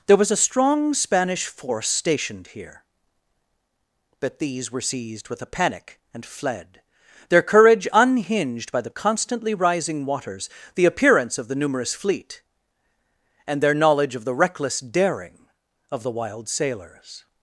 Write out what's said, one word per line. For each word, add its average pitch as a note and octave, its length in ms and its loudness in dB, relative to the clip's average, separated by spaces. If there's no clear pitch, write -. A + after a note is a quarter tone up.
There G3+ 100 8
was G3+ 140 0
a G3+ 60 0
strong D4 560 0
Spanish F#3 520 -2
force A#2 440 -6
stationed G#2+ 580 -4
here; E2 360 -18
but - 200 -6
these B2+ 320 -6
were B2+ 100 -6
seized A2+ 480 -8
with A#2+ 140 -8
a - 80 -14
panic D3+ 480 -4
and A#2+ 140 -16
fled, F#2+ 560 -10
their F3 140 6
courage G#3+ 500 6
unhinged G3+ 800 2
by B2+ 100 0
the A2+ 80 -10
constantly A3 680 -4
rising E3+ 500 0
waters, B2 440 -8
the F3+ 100 4
appearance E3+ 520 4
of A#2 120 -10
the C3+ 60 -4
numerous C3+ 400 -2
fleet, - 480 -6
and C#3+ 160 -4
their D3 140 4
knowledge C#3+ 400 2
of A2+ 80 -10
the B2 120 -4
reckless D3 440 -2
daring B2+ 680 -4
of A#2+ 140 -8
the B2 100 -4
wild A2 320 -8
sailors. - 800 -8